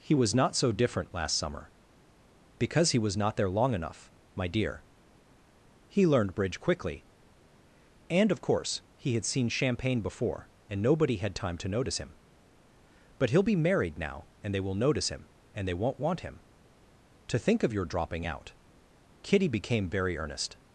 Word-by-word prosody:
"He 155 Hz, -, +4 dB
was 120 Hz, -7 st, +4 dB
not 130 Hz, +2 st, +4 dB
so 135 Hz, -5 st, +4 dB
different 120 Hz, +3 st, -1 dB
last -, -, +1 dB
summer." -, -, -5 dB, 0.9 s
"Because 155 Hz, +8 st, +3 dB
he 135 Hz, -, +4 dB
was 110 Hz, -4 st, +1 dB
not 105 Hz, +2 st, 0 dB
there 100 Hz, -5 st, +1 dB
long 110 Hz, +5 st, +2 dB
enough, 80 Hz, -6 st, -8 dB, 0.2 s
my 95 Hz, -, -3 dB
dear. 105 Hz, +4 st, -2 dB, 1.0 s
He 195 Hz, -3 st, +4 dB
learned 115 Hz, -, +4 dB
bridge 95 Hz, -3 st, -2 dB
quickly, -, -, -2 dB, 1.0 s
and 200 Hz, +6 st, +5 dB
of -, -, 0 dB
course 475 Hz, +1 st, 0 dB
he 135 Hz, -7 st, -3 dB
had 110 Hz, -5 st, -1 dB
seen 130 Hz, -5 st, +1 dB
champagne 125 Hz, 0 st, +1 dB
before, 95 Hz, -2 st, -5 dB, 0.2 s
and 100 Hz, 0 st, -4 dB
nobody 155 Hz, 0 st, +4 dB
had 105 Hz, -4 st, -4 dB
time 85 Hz, -3 st, -4 dB
to -, -, -4 dB
notice -, -, 0 dB
him. -, -, -8 dB, 1.0 s
But -, -, +2 dB
he'll 200 Hz, -, +5 dB
be -, -, +2 dB
married 165 Hz, -, +2 dB
now -, -, -8 dB
and 100 Hz, -1 st, -5 dB
they 100 Hz, -, 0 dB
will 95 Hz, +2 st, -3 dB
notice 150 Hz, +3 st, +3 dB
him, -, -, -11 dB, 0.2 s
and 100 Hz, -3 st, -5 dB
they 90 Hz, 0 st, -3 dB
won't 130 Hz, +3 st, -1 dB
want 165 Hz, +5 st, -1 dB
him. -, -, -13 dB, 0.8 s
To -, -, +1 dB
think 230 Hz, -1 st, +2 dB
of -, -, +2 dB
your 100 Hz, -3 st, -2 dB
dropping 85 Hz, +2 st, -4 dB
out!" 80 Hz, -5 st, -8 dB, 0.7 s
Kitty 200 Hz, -2 st, +4 dB
became 110 Hz, -, -1 dB
very 90 Hz, -1 st, -1 dB
earnest. 75 Hz, -3 st, -5 dB
115 Hz, 175 wpm, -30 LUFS, 95-150 Hz, 1.0 s, and